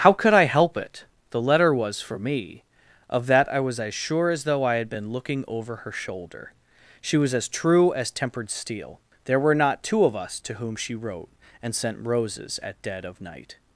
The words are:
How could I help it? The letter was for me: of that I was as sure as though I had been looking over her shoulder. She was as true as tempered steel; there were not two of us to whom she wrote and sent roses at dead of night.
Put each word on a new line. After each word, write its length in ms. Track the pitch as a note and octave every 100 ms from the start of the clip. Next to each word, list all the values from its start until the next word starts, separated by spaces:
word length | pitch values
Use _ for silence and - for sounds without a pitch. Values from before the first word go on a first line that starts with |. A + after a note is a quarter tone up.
How 120 | F#3
could 200 | G3 A3
I 120 | G#3
help 320 | D3 C3 E3 -
it? 280 | - - - _ _
The 100 | A#2+
letter 320 | A#2+ D#3 F3
was 300 | C3 G#2+ G#2
for 160 | - -
me: 460 | F3 C#3+ F2+ - _ _ _ _ _
of 200 | B2 B2
that 200 | C3 C#3
I 60 | C#3
was 200 | C3 A#2+
as 140 | G#2+
sure 380 | - - D#3+ E3+
as 140 | E3
though 180 | C#3+ C#3+
I 140 | B2+ A#2
had 120 | A2+
been 220 | A2 G#2
looking 320 | B2 - C#3 -
over 280 | A2+ A2+
her 160 | A2+ A2
shoulder. 640 | - - F#2 E2+ - - _ _ _ _ _
She 140 | - D3+
was 180 | C#3+
as 120 | B2 -
true 460 | - E3 F3 F3
as 160 | C3 A#2+
tempered 400 | - B2+ B2 G#2+
steel; 500 | - - G#2+ C2 D#2+ _ _
there 140 | - C3
were 140 | D3+
not 300 | D3+ C#3+ -
two 200 | - A3
of 120 | E3
us 240 | G#2+ F2+ -
to 160 | -
whom 200 | A2 A#2
she 200 | A2 -
wrote 340 | A#2 A2+ F2+ - _ _ -
and 140 | A#2
sent 240 | - A#2 -
roses 600 | A#2 A#2+ A2 - - -
at 180 | G2 -
dead 240 | G#2+ F#2
of 160 | F#2 F#2
night. 360 | F2+ B1+ - - _